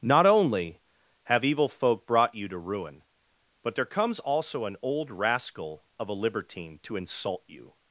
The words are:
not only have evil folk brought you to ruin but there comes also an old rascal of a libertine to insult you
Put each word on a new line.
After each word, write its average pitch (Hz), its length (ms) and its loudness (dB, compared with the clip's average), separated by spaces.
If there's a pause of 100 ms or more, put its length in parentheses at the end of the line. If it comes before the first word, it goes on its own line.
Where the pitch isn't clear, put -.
not 143 240 6
only 123 560 4 (440)
have 120 200 2
evil 143 240 2
folk 120 380 0
brought 117 260 4
you 101 140 -10
to 92 100 -8
ruin 85 460 -8 (580)
but - 140 -4
there 131 100 -2
comes 220 340 -2
also 143 460 -4
an 98 160 -8
old 143 300 -4
rascal 95 720 -4 (160)
of 104 100 -6
a 104 40 -4
libertine 98 720 -6
to 110 120 -10
insult 92 520 -6
you 62 260 -20 (160)